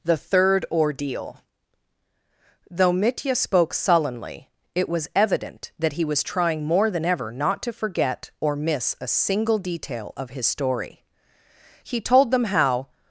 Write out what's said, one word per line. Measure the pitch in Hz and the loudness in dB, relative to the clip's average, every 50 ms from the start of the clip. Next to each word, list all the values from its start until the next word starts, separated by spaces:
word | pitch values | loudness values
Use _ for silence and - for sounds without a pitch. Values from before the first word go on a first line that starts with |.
| _ | _
The | 165 165 | 0 0
Third | 156 - _ - 185 185 190 190 190 - - | 0 0 _ 2 4 4 4 2 2 0 0
Ordeal | 165 165 156 151 143 - 147 139 123 104 92 - - - _ _ _ _ _ _ _ _ _ _ _ _ _ _ _ _ _ _ _ _ _ _ _ _ _ - | 0 2 2 0 0 -4 -6 -4 -4 -6 -8 -10 -12 -16 _ _ _ _ _ _ _ _ _ _ _ _ _ _ _ _ _ _ _ _ _ _ _ _ _ -12
Though | 180 170 185 180 | 0 2 2 4
Mitya | 180 185 202 226 254 - - 277 254 | 4 2 2 0 0 -2 -4 -4 -2
spoke | - - - - 180 170 165 | -2 -2 2 4 4 4 2
sullenly, | - - - - 175 165 151 131 123 120 95 80 73 - - _ _ _ _ _ _ | 0 -4 2 2 2 4 2 0 -4 -6 -8 -10 -10 -12 -16 _ _ _ _ _ _
it | 180 185 - | -2 -2 0
was | 170 170 151 - _ | -2 -4 -4 0 _
evident | 190 214 208 190 131 110 90 - - - - _ | 2 2 2 2 -2 -4 -8 -12 -14 -16 -18 _
that | - 160 156 143 | -4 -4 -2 -2
he | 165 165 | -2 -2
was | 151 151 - - | -2 -2 -4 -4
trying | - - 185 175 170 160 156 151 | -4 -2 0 0 0 0 -2 0
more | 151 165 190 214 220 | 2 2 2 2 2
than | 185 165 156 | 0 0 0
ever | 175 180 143 120 110 | 0 0 0 -2 -8
not | 117 131 143 165 196 - - | -4 -2 0 0 0 -2 -4
to | 247 226 | -8 -6
forget | - 220 208 170 175 143 127 113 - - - _ _ | -4 -6 -4 0 0 0 0 0 -4 -10 -20 _ _
or | 147 151 147 | -2 0 0
miss | 143 151 165 156 123 - - - _ | 0 0 0 0 0 -2 -6 -6 _
a | 131 | -6
single | - - - - - 190 208 220 214 220 208 | -4 -2 -2 0 0 0 0 0 0 0 0
detail | 175 185 170 160 - - 131 117 104 - - | 0 -4 -6 -6 -6 -6 -6 -6 -6 -8 -8
of | - 135 120 | -8 -10 -8
his | 120 139 120 | -6 -4 -4
story. | - - - 143 131 127 117 90 - - _ _ _ _ _ _ _ _ _ _ _ _ _ - - - - _ | -4 -2 0 0 0 0 -2 -4 -8 -12 _ _ _ _ _ _ _ _ _ _ _ _ _ -20 -20 -20 -20 _
He | - - 233 | -6 -6 -6
told | - - 247 262 277 233 | 0 6 6 6 6 6
them | 254 247 240 | 2 0 0
how | 190 196 175 147 135 127 123 139 _ _ _ _ _ | 0 2 2 2 2 2 0 -4 _ _ _ _ _